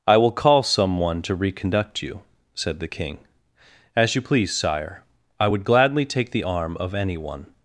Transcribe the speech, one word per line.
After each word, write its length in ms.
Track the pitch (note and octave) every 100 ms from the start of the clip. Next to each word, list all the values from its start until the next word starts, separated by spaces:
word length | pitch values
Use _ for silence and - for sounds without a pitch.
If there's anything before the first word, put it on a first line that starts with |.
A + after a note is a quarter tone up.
| -
"I 100 | A2
will 140 | A#2
call 320 | A2+ D3 C#3+
some 340 | - - F#2+ F2+
one 240 | F2 E2+
to 120 | E2
reconduct 640 | F#2 G2 F#2+ F#2+ G#2 G#2 -
you," 200 | C#2+ - _ _ _
said 240 | - - D#2
the 80 |
king. 340 | E2 - D#2 - _ _ _ _ _ _ _ -
"As 180 | A2+
you 60 | C3
please, 320 | B2 C#3 F#2
sire; 500 | - E2+ D2+ D2+ F2+ _ _ _ _
I 60 | G#2
would 180 | G2+
gladly 400 | G2 A#2+ C#3 D3
take 260 | C#3 C3 A#2
the 120 | A#2
arm 340 | F#2 F2+ E2 E2
of 160 | F#2
any 240 | G2+ G2 E2+
one." 300 | D2+ C#2+ - _